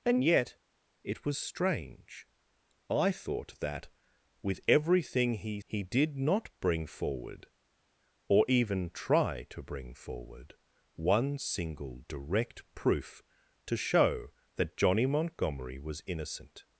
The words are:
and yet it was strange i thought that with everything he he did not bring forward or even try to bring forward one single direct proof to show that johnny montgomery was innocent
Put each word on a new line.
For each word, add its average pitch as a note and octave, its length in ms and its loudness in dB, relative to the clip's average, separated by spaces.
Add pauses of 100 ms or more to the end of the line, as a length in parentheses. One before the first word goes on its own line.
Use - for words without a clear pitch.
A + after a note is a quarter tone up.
and E3+ 180 4
yet D3 320 4 (480)
it - 220 -6
was D3 120 0
strange - 920 -6 (640)
i D#3 200 2
thought - 480 -6
that D2 300 -4 (540)
with G2 260 0
everything D3 680 2
he G#2 300 -6
he G#2 180 -4
did C#3 340 0
not D#3 340 0 (100)
bring E2 260 0
forward A#1+ 600 -6 (800)
or G#2 200 8
even G2+ 420 2
try F#2+ 600 0
to D2 120 -10
bring C2 320 -8
forward A#1+ 600 -12 (400)
one A2+ 440 2
single C#2+ 680 -6
direct D#2 560 -4 (120)
proof - 480 -2 (420)
to A#2 120 -2
show D#2+ 520 2 (280)
that E2+ 200 -2
johnny G2+ 300 4
montgomery D#2 720 -2
was D2+ 280 -8
innocent - 600 -8 (140)